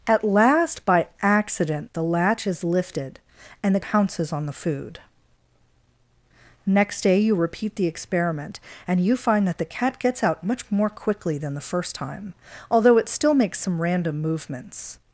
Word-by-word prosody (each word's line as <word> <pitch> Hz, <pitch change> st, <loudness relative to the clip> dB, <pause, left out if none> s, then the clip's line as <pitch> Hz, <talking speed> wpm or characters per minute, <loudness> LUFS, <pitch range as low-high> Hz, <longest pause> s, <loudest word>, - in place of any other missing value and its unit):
At 220 Hz, -1 st, +4 dB
last, 255 Hz, +11 st, +4 dB
by 180 Hz, -4 st, +4 dB
accident, 200 Hz, -7 st, +1 dB
the 165 Hz, -, -3 dB
latch 180 Hz, +7 st, +1 dB
is 180 Hz, -3 st, -3 dB
lifted 175 Hz, -6 st, -3 dB, 0.4 s
and 195 Hz, -1 st, +3 dB
the -, -, +2 dB
pounces 190 Hz, -7 st, 0 dB
on 150 Hz, -1 st, -4 dB
the 145 Hz, -, -6 dB
food. 150 Hz, -1 st, -6 dB, 1.7 s
Next 200 Hz, +1 st, +2 dB
day 190 Hz, -1 st, +5 dB
you 215 Hz, +1 st, +3 dB
repeat 170 Hz, +5 st, -3 dB
the 185 Hz, -4 st, 0 dB
experiment, 170 Hz, -2 st, -3 dB, 0.3 s
and 180 Hz, 0 st, +1 dB
you 230 Hz, +8 st, +3 dB
find 215 Hz, -5 st, +2 dB
that 175 Hz, -, -3 dB
the 165 Hz, -, -2 dB
cat 245 Hz, +11 st, -3 dB
gets 250 Hz, 0 st, -1 dB
out 160 Hz, +1 st, +1 dB
much 240 Hz, +7 st, -3 dB
more 210 Hz, +1 st, +1 dB
quickly 205 Hz, -7 st, -3 dB
than 145 Hz, -1 st, -6 dB
the 145 Hz, -, -7 dB
first 180 Hz, +4 st, -4 dB
time, 200 Hz, -2 st, -9 dB, 0.4 s
although 235 Hz, +1 st, +7 dB
it 225 Hz, -, +2 dB
still 300 Hz, 0 st, +2 dB
makes 235 Hz, -9 st, +1 dB
some 175 Hz, -4 st, -3 dB
random 170 Hz, -3 st, -1 dB
movements. 150 Hz, -, -7 dB
185 Hz, 165 wpm, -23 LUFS, 165-215 Hz, 1.7 s, although